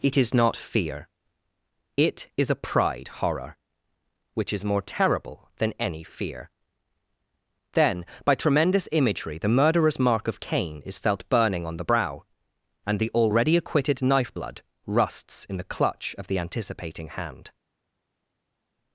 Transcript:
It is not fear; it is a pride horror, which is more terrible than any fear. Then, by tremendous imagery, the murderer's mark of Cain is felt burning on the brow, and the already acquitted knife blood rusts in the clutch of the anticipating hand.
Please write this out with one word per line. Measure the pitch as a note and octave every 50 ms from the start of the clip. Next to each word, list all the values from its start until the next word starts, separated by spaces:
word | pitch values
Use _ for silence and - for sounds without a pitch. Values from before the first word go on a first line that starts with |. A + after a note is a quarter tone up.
It | - C#3 -
is | C#3 B2 - -
not | B2 A#2 A#2 -
fear; | - - - - A2+ F2 D#2 C#2 D2 D2+ _ _ _ _ _ _ _ _ _ _ _ _ _ _ _ _ _ _
it | - D3+ E3+ - - - _ _
is | - C#3+ -
a | C3+ _
pride | - - - C3 G2 D#2+ C2 A#1+ C2 - - -
horror, | - F2 D#2+ C2+ C2 C#2+ - _ _ _ _ _ _ _ _ _ _ _ _ _ _ _ _
which | A2+ G2+ -
is | G#2+ G2 G2
more | G#2 G2+ G2+
terrible | F#2+ - - - G3 F3 A2+ D#2+ - - D2 - _ _ _
than | - A2+ A2 -
any | - A#2 G2 D#2+ D#2+
fear. | E2 - - - G#2 D#2+ C2+ B1 - - _ _ _ _ _ _ _ _ _ _ _ _ _ _ _ _ _ _ _ _ _ _ _ _ _
Then, | E3 D#3 B2 F#2 F2 E2+ - - - -
by | - C#3
tremendous | - - D#3 C#3 D3 D#3+ F3+ F#3 G3 - -
imagery, | D#3 D#3+ C#3 A#2 G2 - - E2 D#2
the | E2 - G#2 A#2
murderer's | C3 C#3+ D#3 D#3 E3+ D#3+ D#3 D3 -
mark | B2+ B2 A#2 G#2+ -
of | A2+ - -
Cain | - - D#3+ C3+ F#2+ D#2+ D2+ D2+ -
is | - F#2+
felt | - - A2 G2+ - - _
burning | - A#2+ A2+ G#2+ F#2+ F2 E2+
on | E2 E2
the | E2 E2+ -
brow, | A#2+ A#2 G2+ D#2 C#2+ D2+ _ _ _ _ _ _ _ _ _ _ _ _ _
and | G#2 G#2+ F#2+
the | A2 A2
already | - A#2+ A2+ A2 G#2 A#2 B2 D3+ E3
acquitted | E3+ - - - D3+ C3 - C3+ -
knife | B2+ C3 C#3 C3+ B2 - _
blood | F2+ C2+ A#1 C#2 - _ _ _ _ _
rusts | - G#2 A#2 A2 - - - - - - - - -
in | G2
the | F2+ F2 _ -
clutch | - D3 G#2+ - _ - - - -
of | G2+
the | - G2 F#2
anticipating | E2+ F2 - A#2 G#2+ - F#2 - F2+ E2 - - D#2+ D#2
hand. | - - F2 D#2 C2 C#2 - - _ _ _ _ _ _ _ _ _ _ _ _ _ _ _ _ _ _ _ _ _ _ _ _ _ _ _ _